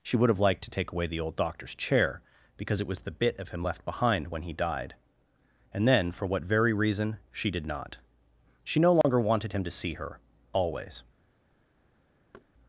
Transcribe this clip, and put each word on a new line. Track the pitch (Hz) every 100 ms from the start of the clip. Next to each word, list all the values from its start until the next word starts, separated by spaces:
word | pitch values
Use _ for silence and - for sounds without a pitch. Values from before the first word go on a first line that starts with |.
She | - 117
would | 120
have | 98
liked | 101 92
to | -
take | - 87
away | 87 85
the | 82
old | 80
doctor's | 80 82 - -
chair, | - - 131 80 - _ _ _ -
because | - 104
it | 101
was | 92
the | -
bit | 78 120 -
of | 95
him | 87
left | 87 -
behind | - - 120 98 76
when | 82
he | 82
died, | 80 85 71 62 - _ _ _ _ _ _ _
and | 101 113
then | 120 87
for | - 95
what | 92
very | 85 107 117
reason | 104 107 101 107 110 _
she | - -
did | 85 76
not. | 73 - - _ _ _ _ _ _
She | - 151
no | 170
longer | 170 147 123
wanted | 107 110 104
him | 98
to | 87
see | - 90
her | 73 76 - _ _ _
always. | 98 87 69 - - - _ _ _ _ _ _ _ _ _ _ _ _ - _ _